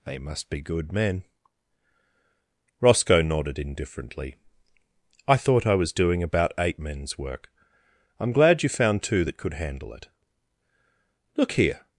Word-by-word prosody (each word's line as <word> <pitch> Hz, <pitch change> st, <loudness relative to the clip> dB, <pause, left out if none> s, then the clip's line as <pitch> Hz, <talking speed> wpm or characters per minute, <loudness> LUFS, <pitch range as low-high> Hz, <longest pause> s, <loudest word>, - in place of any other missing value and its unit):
"They -, -, -9 dB
must 70 Hz, +3 st, -9 dB
be 70 Hz, -, -7 dB
good 80 Hz, +1 st, -6 dB
men." 95 Hz, -2 st, -2 dB, 1.5 s
Roscoe 120 Hz, -8 st, +6 dB
nodded 75 Hz, -3 st, -3 dB
indifferently. 70 Hz, -2 st, -10 dB, 0.9 s
"I 140 Hz, -, +7 dB
thought 125 Hz, -3 st, +2 dB
I 100 Hz, -2 st, +4 dB
was 90 Hz, -2 st, 0 dB
doing 90 Hz, -1 st, +1 dB
about 85 Hz, +1 st, 0 dB
eight 85 Hz, -1 st, -1 dB
men's 75 Hz, -3 st, -9 dB
work. 65 Hz, -2 st, -11 dB, 0.7 s
I'm 120 Hz, +2 st, -2 dB
glad 160 Hz, +5 st, +6 dB
you 145 Hz, -, +1 dB
found 110 Hz, -6 st, +1 dB
two 95 Hz, -6 st, 0 dB
that 80 Hz, -, -7 dB
could -, -, -7 dB
handle 70 Hz, -5 st, -9 dB
it." -, -, -19 dB, 1.3 s
"Look -, -, +1 dB
here! -, -, +1 dB
85 Hz, 140 wpm, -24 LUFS, 75-110 Hz, 1.5 s, I